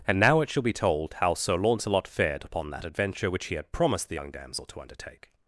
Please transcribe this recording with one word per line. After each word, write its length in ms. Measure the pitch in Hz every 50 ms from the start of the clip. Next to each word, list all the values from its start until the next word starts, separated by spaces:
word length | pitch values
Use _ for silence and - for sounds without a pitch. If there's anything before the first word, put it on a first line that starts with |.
| -
And 120 | - 101 95
now 220 | 104 123 156 160
it 80 | 151 -
shall 140 | - 147 120
be 100 | 120 104
told 420 | - - 95 78 76 78 - -
how 180 | - 90 90 85
Sir 220 | - - - 92
Launcelot 520 | 85 98 110 120 104 - 110 98 95 -
fared 360 | - - - 95 78 73 71 -
upon 260 | - - 87 76 73
that 140 | 73 - -
adventure 440 | 85 80 - 101 98 95 - - 95
which 160 | 90 90 -
he 100 | - 90
had 160 | 76 73 _
promised 380 | - - 170 151 110 87 - -
the 60 |
young 180 | - 73 71 71
damsel 340 | 71 69 69 65 67 - -
to 140 | - - -
undertake. 480 | 69 - - - - - - _ - _ _ _ _